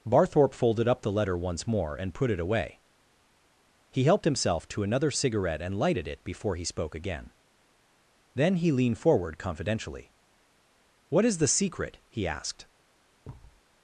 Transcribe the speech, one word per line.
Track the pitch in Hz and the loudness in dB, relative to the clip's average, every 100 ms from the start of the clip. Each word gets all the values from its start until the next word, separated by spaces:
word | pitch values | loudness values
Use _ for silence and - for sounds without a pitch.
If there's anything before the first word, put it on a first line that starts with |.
Barthorpe | 113 131 180 156 139 | 4 4 6 4 4
folded | - 120 110 117 | 4 2 4 2
up | - | 0
the | 110 | 0
letter | 101 98 90 | 0 0 -2
once | 90 85 - | -2 -4 -2
more | 107 78 | -2 -2
and | 69 95 | -4 -8
put | - 131 | -2 -2
it | 90 | 0
away. | 85 110 76 - _ _ _ _ _ _ _ _ _ _ _ | 0 -2 -2 -10 _ _ _ _ _ _ _ _ _ _ _
He | 135 | 0
helped | 127 208 | 2 4
himself | 170 131 - 82 - | 2 0 0 -2 -4
to | - | -6
another | 98 127 151 | -2 0 0
cigarette | - 131 107 90 78 | 0 0 0 -2 -4
and | 90 98 | -6 -2
lighted | 170 135 76 | -2 -2 -4
it | 71 | -10
before | - 87 110 | -10 -6 -6
he | 87 | -4
spoke | 85 - 80 | -6 -6 -6
again. | 82 92 76 58 _ _ _ _ _ _ _ _ _ _ | -6 -8 -8 -12 _ _ _ _ _ _ _ _ _ _
Then | 123 165 | -2 0
he | 185 170 | 2 2
leaned | 127 123 113 | 2 2 2
forward | 165 127 85 80 | 4 2 0 -6
confidentially. | 95 82 90 110 - 64 - _ _ _ _ _ _ _ _ _ _ | -8 -4 -4 -4 -6 -12 -16 _ _ _ _ _ _ _ _ _ _
"What | 160 | 2
is | 233 175 | 2 2
the | 143 | 2
secret?" | - 190 - 73 - _ | 2 0 -2 -8 -8 _
he | 113 | -4
asked. | 87 71 - - - _ _ _ _ _ - - - _ _ _ | -4 -4 -8 -12 -18 _ _ _ _ _ -18 -18 -20 _ _ _